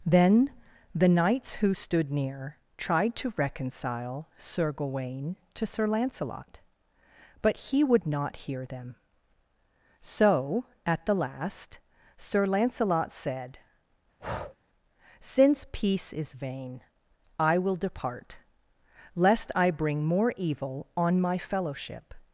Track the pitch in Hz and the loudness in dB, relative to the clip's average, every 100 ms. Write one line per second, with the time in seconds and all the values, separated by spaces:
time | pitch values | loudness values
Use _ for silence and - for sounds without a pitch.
0 | 170 180 180 220 269 - - - _ 165 | 6 6 8 6 4 -2 -20 -20 _ 2
1 | 180 175 170 254 - - 202 190 - 165 | 4 6 4 0 -4 0 0 0 0 0
2 | 143 143 135 135 135 - _ - - 165 | 0 -2 -4 -6 -12 -14 _ -12 -2 0
3 | 220 - 247 - 139 - 131 - 131 120 | 0 -2 -6 -2 -2 -2 -8 -6 -6 -6
4 | 123 131 160 - - - 156 143 143 135 | -6 -10 -12 -18 -10 -2 -2 -2 -4 -4
5 | 127 131 143 185 _ - 214 - 214 214 | -6 -6 -8 -8 _ -8 -6 -2 0 0
6 | 262 - 135 - - - _ _ _ _ | -2 -4 -8 -8 -14 -20 _ _ _ _
7 | _ _ - _ 214 - - 269 285 233 | _ _ -20 _ 0 0 -2 2 4 4
8 | 151 147 143 - - 131 131 127 123 - | 2 -2 -4 -8 -8 -8 -8 -12 -12 -16
9 | _ _ _ _ _ _ _ _ _ _ | _ _ _ _ _ _ _ _ _ _
10 | - - 214 156 139 208 - _ - 165 | -14 4 4 6 0 -4 -6 _ -2 -2
11 | - 202 131 135 170 - - - _ _ | 0 0 -2 -4 -8 -8 -14 -16 _ _
12 | _ _ - 202 196 196 247 - 208 165 | _ _ -2 0 2 2 0 0 2 2
13 | - - 147 131 127 - _ _ _ _ | 0 -6 -6 -6 -10 -16 _ _ _ _
14 | _ _ - - - - _ _ _ _ | _ _ -10 -8 -10 -16 _ _ _ _
15 | - - - - 269 294 - - 202 190 | -20 -16 -2 6 6 6 -4 -4 0 0
16 | - - 151 127 131 127 127 127 _ _ | -2 -8 -8 -8 -8 -8 -10 -14 _ _
17 | _ _ _ - 156 175 185 185 190 - | _ _ _ 0 2 4 2 -2 -4 -4
18 | 127 123 - - _ _ _ _ _ - | -8 -8 -16 -20 _ _ _ _ _ -20
19 | - 175 185 226 - 190 180 151 156 147 | -12 2 4 4 0 2 2 2 -2 0
20 | 151 175 240 - 175 143 135 135 - - | 0 2 0 0 -4 -2 -6 -8 -8 -2
21 | 170 180 180 180 - 196 170 139 - 113 | 2 2 2 -2 -4 -4 -4 -8 -10 -12
22 | _ - - | _ -20 -18